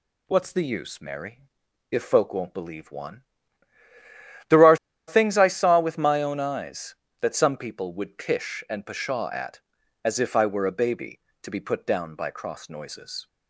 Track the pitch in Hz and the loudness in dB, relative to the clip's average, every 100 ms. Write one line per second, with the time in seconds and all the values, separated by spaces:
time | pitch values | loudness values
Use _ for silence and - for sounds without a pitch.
0 | _ _ _ 185 180 180 151 101 64 - | _ _ _ -2 0 -4 -2 -4 -6 -14
1 | 69 71 92 123 139 _ _ _ _ 123 | -12 -10 -12 -16 _ _ _ _ _ -4
2 | - 123 101 98 90 - 85 80 - 71 | 4 4 4 -4 -6 -10 -10 -12 -14 -12
3 | 71 113 _ _ _ _ _ _ _ - | -12 -14 _ _ _ _ _ _ _ -20
4 | - - - - _ 156 160 160 _ _ | -20 -20 -20 -20 _ 10 10 8 _ _
5 | - 220 220 202 190 - 185 170 160 160 | 0 2 2 4 2 4 4 4 2 0
6 | 147 147 147 143 139 135 78 - - - | 0 2 -2 -4 -4 -6 -8 -12 -16 -20
7 | _ _ 117 - 147 135 120 101 92 87 | _ _ -4 2 0 0 -10 -8 -8 -6
8 | 95 - - 107 - - - 104 - 104 | -10 -10 -4 -4 -4 -12 -10 -10 -10 -10
9 | - 123 82 64 65 - _ _ _ _ | -6 -6 -6 -8 -10 -14 _ _ _ _
10 | 113 110 120 117 107 101 95 92 120 120 | -4 -2 0 2 2 0 -4 -2 -2 -2
11 | 57 - _ _ - 98 - 120 - 98 | -10 -16 _ _ -10 -10 -6 -6 -2 -4
12 | 80 78 76 - 92 76 - 76 73 - | -4 -8 -8 -8 -12 -12 -12 -14 -12 -16
13 | 67 - - _ | -14 -16 -16 _